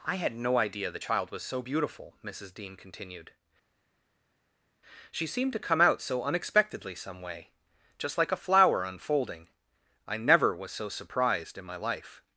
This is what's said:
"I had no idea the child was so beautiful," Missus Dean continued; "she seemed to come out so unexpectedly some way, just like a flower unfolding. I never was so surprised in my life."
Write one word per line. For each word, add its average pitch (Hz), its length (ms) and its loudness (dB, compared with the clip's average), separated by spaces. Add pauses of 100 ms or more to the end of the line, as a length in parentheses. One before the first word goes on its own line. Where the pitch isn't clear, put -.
"I 170 120 -2
had 175 180 -2
no 123 240 2
idea 104 320 0
the 87 100 -6
child 98 320 -2
was 95 140 -8
so 127 180 -4
beautiful," 127 600 -4
Missus 101 300 -10
Dean 95 260 -12
continued; 92 540 -14 (1800)
"she - 140 -4
seemed 254 260 -2
to - 80 -4
come 165 220 4
out 165 180 6
so 127 220 -2
unexpectedly 147 720 0
some 90 260 -10
way, 85 300 -10 (480)
just - 180 -4
like 165 160 2
a 180 80 0
flower 180 440 6
unfolding. 95 680 -2 (580)
I 110 80 -4
never 120 400 6
was 92 160 -8
so 107 160 -6
surprised 101 680 -2
in 92 80 -12
my 90 120 -8
life." - 460 -6 (140)